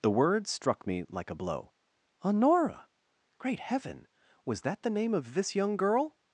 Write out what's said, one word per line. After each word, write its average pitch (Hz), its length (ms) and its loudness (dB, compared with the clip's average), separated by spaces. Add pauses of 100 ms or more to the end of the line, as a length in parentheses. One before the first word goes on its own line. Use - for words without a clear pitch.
The 113 80 4
word 170 380 2
struck - 400 -2
me 90 220 -2
like 90 200 -8
a 90 60 -6
blow. 82 400 -6 (480)
"Honora!" 247 640 2 (500)
Great 254 220 -4
heaven! 104 480 -6 (380)
was 113 160 -2
that 165 200 -4
the 240 80 -2
name 220 240 0
of 127 200 -2
this 196 220 -2
young 202 200 2
girl? 220 420 0 (160)